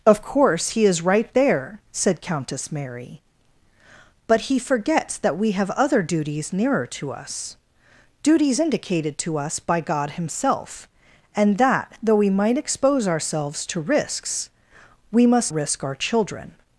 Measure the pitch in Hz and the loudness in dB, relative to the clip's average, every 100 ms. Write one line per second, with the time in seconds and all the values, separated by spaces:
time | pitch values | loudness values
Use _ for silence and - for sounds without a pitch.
0 | 226 208 - 277 254 165 - 226 208 165 | 6 4 2 2 4 2 -2 2 2 4
1 | 170 202 226 254 277 156 131 214 _ - | 2 0 2 2 2 2 -4 -16 _ -2
2 | 208 165 - 156 123 135 - 151 135 120 | 0 -2 -4 -6 -6 -10 -8 -8 -8 -12
3 | 123 151 _ _ _ _ _ _ _ - | -14 -20 _ _ _ _ _ _ _ -20
4 | _ _ - 226 - 262 - 247 214 311 | _ _ 0 0 2 -2 0 -2 2 0
5 | - - 202 156 220 185 190 - 262 269 | 0 -2 -2 0 -2 0 -2 0 2 2
6 | 160 165 147 151 151 180 254 214 120 - | 0 -4 -2 -6 -4 -2 0 -2 -4 -8
7 | 143 120 143 - - - _ _ _ _ | -10 -10 -12 -12 -12 -16 _ _ _ _
8 | _ _ 285 320 294 247 330 220 - 170 | _ _ 2 4 4 2 0 -2 0 -2
9 | 151 143 175 156 147 - - 170 156 151 | -2 -6 -4 -4 -4 -6 -2 -2 0 -2
10 | 147 160 165 - 277 - - - - _ | -2 -6 -8 -2 0 -2 -6 -18 -20 _
11 | _ _ _ - 208 202 262 180 - - | _ _ _ 2 2 4 2 2 -2 -4
12 | 226 214 202 196 208 254 - - 269 277 | 2 4 4 2 2 0 -2 0 2 2
13 | 196 160 - 156 147 151 - 175 156 285 | 0 -2 -2 -4 -4 -6 -8 -6 -2 -2
14 | - - - - - _ _ - - _ | -2 -8 -6 -8 -8 _ _ -20 -20 _
15 | _ 220 240 240 - 156 147 - 135 139 | _ 4 6 4 0 -4 -4 -4 -6 -6
16 | - 226 196 110 - - _ | -2 0 -2 -6 -14 -20 _